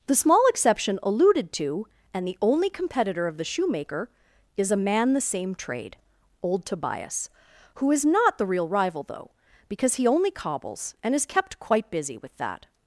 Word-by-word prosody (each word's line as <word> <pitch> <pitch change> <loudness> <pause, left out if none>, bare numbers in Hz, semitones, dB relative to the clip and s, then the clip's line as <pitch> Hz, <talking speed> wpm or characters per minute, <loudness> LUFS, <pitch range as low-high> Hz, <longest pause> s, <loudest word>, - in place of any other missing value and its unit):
The 275 - +3
small 340 - +7
exception 220 - +2
alluded 210 - +4
to, 155 +8 -4 0.3
and 185 -1 -4
the 185 0 -6
only 290 - +3
competitor 235 - -2
of 160 -2 -7
the 165 - -4
shoemaker 245 - -3 0.5
is 200 +1 0
a 210 - +3
man 215 +6 +2
the 275 - +2
same 190 -6 -2
trade, 125 -7 -9 0.4
old 180 0 -2
Tobias, 195 -5 -5 0.5
who 275 +2 +1
is 295 0 +3
not 415 +4 +5
the 215 - 0
real 180 -3 -1
rival, 185 -6 -1
though, - - -14 0.4
because 240 +5 +1
he 255 -2 +2
only 360 +10 +3
cobbles - - -7
and 235 +4 0
is 285 -1 +2
kept 380 +3 -1
quite 220 0 0
busy 155 -5 -5
with - - -18
that. - - -7
215 Hz, 175 wpm, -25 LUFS, 185-285 Hz, 0.5 s, small